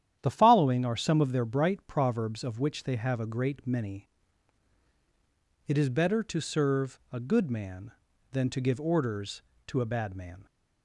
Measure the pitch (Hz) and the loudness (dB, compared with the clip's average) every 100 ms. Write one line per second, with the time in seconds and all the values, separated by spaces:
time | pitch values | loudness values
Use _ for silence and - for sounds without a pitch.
0 | _ _ 135 - 220 233 139 123 123 117 | _ _ -4 6 8 8 6 2 0 -2
1 | - 156 139 127 113 131 165 196 - - | 2 4 4 2 0 2 0 0 -4 0
2 | 127 117 110 110 131 110 147 - - 120 | 0 0 -4 -4 -8 -2 -4 -2 -4 -2
3 | 123 120 113 117 131 143 127 123 104 98 | -2 -2 -4 -2 -4 -4 -4 -2 -4 -10
4 | _ _ _ _ _ _ _ _ _ _ | _ _ _ _ _ _ _ _ _ _
5 | _ _ _ _ _ _ - 143 139 127 | _ _ _ _ _ _ -4 0 0 0
6 | 175 220 214 165 - 160 143 135 131 - | 0 0 -2 -6 -4 0 0 0 -4 -10
7 | _ 123 127 226 165 113 95 92 110 _ | _ -10 0 0 0 -4 -6 -12 -14 _
8 | _ _ _ 135 127 135 127 123 156 170 | _ _ _ -2 -2 0 -2 0 0 2
9 | 123 104 98 - _ _ - 135 117 117 | 0 -4 -8 -14 _ _ -4 -2 -2 -4
10 | 107 95 90 90 - _ _ _ | -4 -8 -12 -16 -20 _ _ _